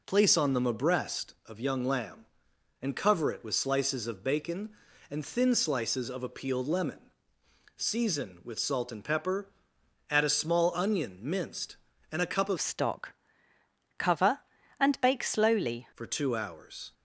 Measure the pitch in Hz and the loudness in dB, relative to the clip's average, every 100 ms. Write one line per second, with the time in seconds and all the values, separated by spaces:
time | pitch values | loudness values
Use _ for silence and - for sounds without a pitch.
0 | - 196 208 170 147 131 123 110 147 170 | 2 4 6 6 4 2 2 2 2 2
1 | 107 - - _ - 104 131 131 127 135 | -2 -8 -10 _ -16 -6 -4 -2 0 -2
2 | 98 - - _ _ _ _ _ 135 135 | -2 -12 -20 _ _ _ _ _ -6 0
3 | 208 190 143 101 110 - 135 135 131 131 | 2 4 2 -2 -4 -2 2 2 0 -2
4 | 110 98 131 147 151 175 214 - - - | -4 -4 -2 -2 -2 -6 -8 -14 -20 -20
5 | - 151 143 - 254 240 - 131 113 135 | -8 -8 -4 2 4 4 2 0 0 -2
6 | 120 127 120 - 135 127 127 180 160 - | -4 -6 -8 -6 -2 0 0 0 0 -4
7 | - _ _ _ _ _ _ - - 226 | -18 _ _ _ _ _ _ -6 -4 0
8 | 233 143 107 87 120 110 - 135 120 110 | 0 0 -4 -8 -10 -6 -2 -2 -2 -6
9 | 120 156 185 190 196 _ _ _ _ _ | -2 -2 0 -4 -6 _ _ _ _ _
10 | _ 147 147 - 156 170 170 165 202 202 | _ 2 2 0 2 4 4 2 0 0
11 | 117 90 120 185 120 - - - _ _ | -2 -6 -4 -2 -4 -8 -12 -14 _ _
12 | _ 160 175 - 196 180 - - 127 - | _ -4 -2 0 0 -2 -4 0 -2 -2
13 | - - _ _ _ _ _ _ _ _ | -10 -16 _ _ _ _ _ _ _ _
14 | - 165 190 269 _ _ _ _ 277 269 | 0 4 4 2 _ _ _ _ 2 4
15 | 247 269 - - 214 226 131 120 120 - | 2 2 -2 2 4 4 0 -4 -10 -12
16 | 113 - 139 113 101 82 - - - _ | -8 -2 0 0 -4 -8 -16 -14 -14 _